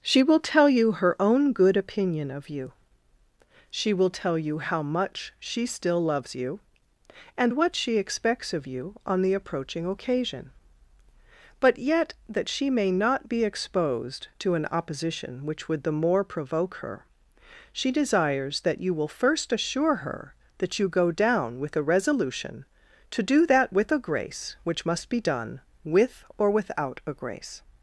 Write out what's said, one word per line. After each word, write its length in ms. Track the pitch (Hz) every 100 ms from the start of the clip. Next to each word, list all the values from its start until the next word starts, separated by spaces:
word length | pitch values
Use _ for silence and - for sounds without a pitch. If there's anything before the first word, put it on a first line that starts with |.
She 200 | - 262
will 160 | 269 311
tell 280 | - 311 294
you 260 | 254 226
her 220 | - 180 -
own 320 | 202 254 285
good 240 | 226 185 196
opinion 540 | 190 - 190 156 139
of 180 | 139 147
you. 240 | 143 131 _ _ _ _ _ _ _ _ _ _
She 240 | - 214
will 160 | 185 185
tell 280 | - 180 165
you 200 | 151 156
how 240 | 151 170
much 520 | 147 165 190 - - _
she 260 | - - 240
still 340 | - 175 175
loves 320 | 165 143 123
you; 260 | 127 127 190 _ _ _ _ - - - -
and 160 | 247
what 240 | 247 339
she 220 | - - 226
expects 560 | 190 - 226 240 -
of 120 | 165
you 300 | 135 127 160 -
on 160 | - 185
the 120 | 185
approaching 520 | 196 - 143 135 165
occasion. 680 | 170 196 - 254 240 127 - - _ _ _ _ _ _ _ - - _
But 180 | 262 -
yet, 360 | 254 330 320 - -
that 180 | 208 -
she 220 | - 277
may 240 | 247 196
not 340 | 185 220 269 -
be 160 | 233
exposed 840 | 214 - - 185 156 120 131 - - _
to 140 | 196
an 140 | 170 151
opposition 760 | 170 165 143 165 160 - 123
which 220 | 147 151 -
would 160 | 156
the 160 | 165 151
more 240 | 165 190
provoke 520 | 196 - 139 160 185
her, 300 | - - 101 _ _ _ _ - - -
she 180 | - 262
desires 680 | 277 285 196 151 139 135 143
that 180 | 170 -
you 140 | 180
will 160 | 160 151
first 420 | - 254 320 -
assure 440 | 226 - 254 311
her 380 | 233 - - - - _ _
that 200 | 185 -
you 80 | 190
go 240 | 180 175
down 480 | 165 214 233 120 123
with 160 | 147
a 80 | 156
resolution 800 | 147 180 196 277 139 - - - - _ _ _ _
to 100 | -
do 240 | 196 285 330
that 260 | 262 262
with 180 | 190 208
a 80 | 302
grace 560 | 208 135 - - - -
which 220 | - 165
must 240 | 165 170 -
be 100 | 240
done 400 | 175 127 113 127 _ _
with 400 | 156 175 254 - - -
or 120 | 208
without 520 | 214 202 - 139 -
a 80 | -
grace. 500 | 147 123 - - - - _